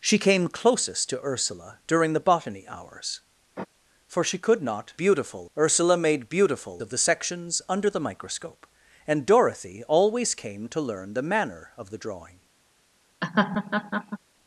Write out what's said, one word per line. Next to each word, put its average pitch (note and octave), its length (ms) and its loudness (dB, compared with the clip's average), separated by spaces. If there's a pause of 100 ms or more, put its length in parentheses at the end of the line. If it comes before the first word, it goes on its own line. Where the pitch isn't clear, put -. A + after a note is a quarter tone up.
She - 140 4
came F#3+ 300 4
closest - 640 0
to B2+ 140 -6
Ursula G#2+ 640 -4
during D#3+ 280 2
the D#3 60 0
botany C3+ 480 2
hours. - 540 -12 (840)
For F3 180 -2
she F#3 140 -4
could A3 240 2
not A2 320 -6
beautiful. C#3 600 0
Ursula E3+ 400 4
made D#3 320 0
beautiful C#3 540 0
of G#2 100 -8
the B2+ 80 -4
sections E3+ 720 -2
under G3 220 0
the G3 100 -2
microscope, - 680 -8 (400)
and D3+ 200 0
Dorothy A#2+ 640 4
always G#3 440 4
came G#2+ 360 -10
to E3 100 -6
learn G2+ 340 -6
the B2 80 -2
manner D3 560 -4
of G#2+ 120 -16
the G#2+ 80 -10
drawing. F2+ 420 -12 (2000)